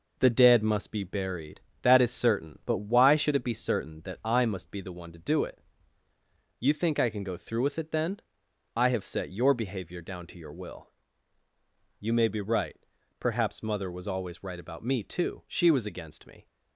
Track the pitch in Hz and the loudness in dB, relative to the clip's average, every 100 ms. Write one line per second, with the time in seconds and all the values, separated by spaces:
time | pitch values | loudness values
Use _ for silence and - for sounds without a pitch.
0 | _ _ 127 113 123 120 107 104 - 107 | _ _ 2 8 8 8 4 0 -2 -6
1 | 95 101 95 90 78 - _ _ 123 127 | -4 -4 -2 -4 -8 -14 _ _ 4 6
2 | 123 - 120 101 78 - - 104 104 120 | 6 2 2 2 -4 -12 -2 -2 2 6
3 | 135 151 - 139 127 110 - 101 73 78 | 6 4 2 0 -2 -4 -2 -2 -2 -10
4 | 95 90 110 123 120 95 - 101 92 87 | -10 -8 0 2 2 -2 -6 -8 -8 -8
5 | 85 82 107 156 85 - _ _ _ _ | -10 -10 -2 0 -2 -8 _ _ _ _
6 | _ _ _ _ _ _ 127 151 170 151 | _ _ _ _ _ _ -2 0 0 0
7 | 123 104 95 87 - 117 135 - 156 156 | 0 -2 -6 -8 -4 -2 0 -2 -4 -2
8 | 165 196 _ _ _ _ _ 113 123 120 | -2 -4 _ _ _ _ _ 0 2 0
9 | - 107 80 95 131 120 104 95 87 90 | -2 -4 -4 0 2 2 -2 -4 -6 -10
10 | 85 92 85 90 76 85 90 53 - _ | -8 -10 -10 -12 -12 -10 -10 -10 -16 _
11 | _ _ _ _ _ _ _ _ _ _ | _ _ _ _ _ _ _ _ _ _
12 | 107 117 113 104 98 110 80 - _ _ | 0 2 2 0 0 0 0 -8 _ _
13 | _ _ 120 110 110 - 110 104 92 90 | _ _ -2 0 -2 -2 -4 -2 -4 -6
14 | 95 95 90 87 95 90 85 82 120 131 | -4 -4 -6 -8 -8 -8 -10 -8 -2 -2
15 | - - 160 - _ - 175 139 104 87 | -2 -2 -2 -4 _ 2 2 4 0 -8
16 | 80 - - - _ _ _ | -10 -12 -16 -20 _ _ _